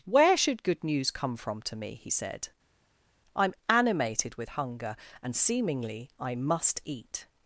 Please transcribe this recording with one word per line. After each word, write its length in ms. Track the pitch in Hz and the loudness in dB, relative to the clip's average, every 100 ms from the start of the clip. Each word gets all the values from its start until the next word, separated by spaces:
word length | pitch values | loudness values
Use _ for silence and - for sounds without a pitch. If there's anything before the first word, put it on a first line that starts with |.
"Where 300 | - 254 330 | 6 8 8
should 280 | 370 - 240 | 8 4 2
good 200 | - 170 | 0 0
news 280 | 160 147 131 | 0 0 0
come 260 | - 131 117 | -2 -4 -4
from 240 | - 107 | -6 -6
to 120 | - | -8
me?" 180 | 110 107 | -8 -8
he 180 | 110 104 | -10 -6
said. 400 | - 98 - - _ _ _ _ _ _ _ _ - | -4 -4 -8 -12 _ _ _ _ _ _ _ _ 0
"I'm 180 | 196 - - | 0 0 0
animated 680 | 233 247 180 117 110 117 - | 2 4 2 0 -2 -6 -8
with 140 | 113 | -8
hunger; 460 | - 131 120 113 107 - - | -4 -6 -6 -8 -8 -16 -10
and 120 | 127 120 | -6 -2
seemingly 760 | - 247 208 135 113 110 120 _ | 0 0 0 -2 -4 -8 -12 _
I 160 | 131 123 | -6 -2
must 460 | 139 165 - - - | 0 0 0 -2 -8
eat." 400 | 131 - - - _ | -10 -10 -14 -14 _